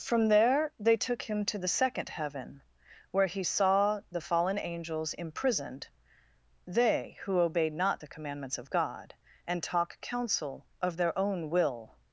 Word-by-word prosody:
From 225 -2 +3
there 260 +9 +5
they 225 +2 +5
took 245 +2 -1
him 210 -1 -2
to 205 - -1
the 185 - -4
second 260 +7 +1
heaven, 135 - -7 0.5
where 195 0 +4
he 190 +2 -4
saw 200 +3 +3
the 175 0 -4
fallen 170 +4 +1
angels 165 -4 -4
imprisoned, 170 - -2 0.8
they 230 +6 +1
who 190 -2 0
obeyed 165 -2 +2
not 185 +5 0
the 150 - -13
commandments 145 -3 -6
of 125 +2 -12
God, - - -2 0.3
and 175 -1 -2
talk 170 0 -1
counsel 230 - -2
of 180 -2 -1
their 175 +1 0
own 190 -6 -1
will. 125 -10 0
180 Hz, 155 wpm, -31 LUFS, 160-210 Hz, 0.8 s, there